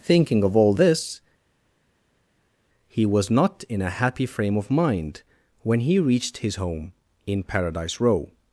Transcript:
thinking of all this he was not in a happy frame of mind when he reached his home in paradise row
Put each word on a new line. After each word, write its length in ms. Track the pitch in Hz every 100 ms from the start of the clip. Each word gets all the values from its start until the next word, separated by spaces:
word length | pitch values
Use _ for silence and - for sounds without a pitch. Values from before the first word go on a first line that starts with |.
thinking 420 | - 175 151 113
of 120 | 98
all 180 | 107 107
this 500 | 101 180 160 - - _ _ _ _ _ _ _ _ _ _ _ _ _ _ _ _ _
he 200 | - 107
was 220 | 104 98
not 360 | 117 190 _ -
in 140 | 107
a 80 | 92
happy 360 | 92 127 - 127
frame 300 | - 101 104
of 140 | 98
mind 540 | 139 170 95 78 - _ _ _ _
when 180 | 110 117
he 180 | 123 190
reached 400 | 147 123 - -
his 180 | 107 98
home 360 | 90 80 80 _ _ _ -
in 160 | 101
paradise 580 | 92 101 87 82 85 -
row 340 | 120 95 - _ _